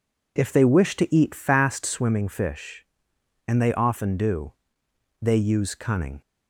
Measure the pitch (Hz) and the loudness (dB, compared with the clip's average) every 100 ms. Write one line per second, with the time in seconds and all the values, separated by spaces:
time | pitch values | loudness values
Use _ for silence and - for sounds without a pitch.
0 | _ _ _ - 131 143 131 151 196 - | _ _ _ -4 0 4 6 6 2 0
1 | 180 160 147 - - 135 135 - - - | 2 4 2 -2 0 2 2 -2 -10 -4
2 | 120 110 101 - 90 71 - - _ _ | 0 0 -2 -4 -6 -6 -16 -20 _ _
3 | _ _ _ _ - 120 120 - 120 113 | _ _ _ _ -2 0 0 0 -2 -2
4 | 101 92 110 85 71 _ _ _ _ _ | -4 -2 -2 -2 -6 _ _ _ _ _
5 | _ _ 113 110 104 107 101 - - 98 | _ _ 0 0 2 0 -2 -6 -6 -4
6 | 71 69 _ _ | -4 -10 _ _